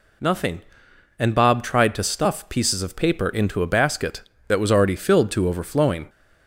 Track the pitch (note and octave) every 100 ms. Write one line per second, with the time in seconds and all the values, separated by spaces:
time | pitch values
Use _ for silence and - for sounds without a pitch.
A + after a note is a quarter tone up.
0 | _ _ D#3 F3+ G#2+ E2 - - _ _
1 | _ - A#2 A2 A#2+ A#2+ - B2 A2+ G#2+
2 | G2+ - G3+ - - - G#2+ F#2+ F#2 -
3 | D#3+ - F#2 A2 G2+ G2+ F2 G#2 D3 -
4 | E2+ - _ _ _ G2+ G#2+ G#2 G2 F#2
5 | - F#3+ G#2 - F2+ F2 E2 C#3+ D3+ E2
6 | D2 _ _ _